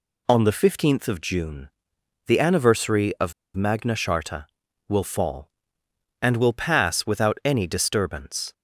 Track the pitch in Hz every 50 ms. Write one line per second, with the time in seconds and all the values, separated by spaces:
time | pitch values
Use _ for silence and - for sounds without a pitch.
0 | _ _ _ _ _ - 123 117 110 107 104 - - 196 - - - 151 139 123
1 | - - 101 82 - - 92 90 82 80 76 69 67 - _ _ _ _ _ _
2 | _ _ _ _ _ - 117 - 139 170 190 165 123 120 110 - - - 107 104
3 | 104 101 - _ 95 87 - _ _ _ _ 95 98 104 107 107 - 120 110 -
4 | - - 87 82 78 - - 76 76 _ _ _ _ _ _ _ _ - 101 101
5 | 92 - - - 92 78 67 65 65 _ _ _ _ _ _ _ _ _ _ _
6 | _ _ _ _ - 123 123 113 123 120 113 - - 165 165 143 98 85 - -
7 | - - 104 - 110 107 - - _ 139 143 120 92 80 - 90 - - - 110
8 | 95 87 76 76 69 - - - - - _ _